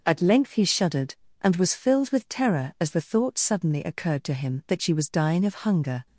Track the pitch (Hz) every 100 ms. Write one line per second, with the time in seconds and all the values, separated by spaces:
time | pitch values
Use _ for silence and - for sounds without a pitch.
0 | - 160 180 247 277 - 196 - 180 139
1 | 135 - - _ 196 175 185 - 254 269
2 | 269 269 - - 254 156 131 - 160 170
3 | - 220 254 - - 208 165 147 170 -
4 | 175 143 - 131 135 131 - 180 - 156
5 | 147 170 156 170 202 - 220 180 139 127
6 | -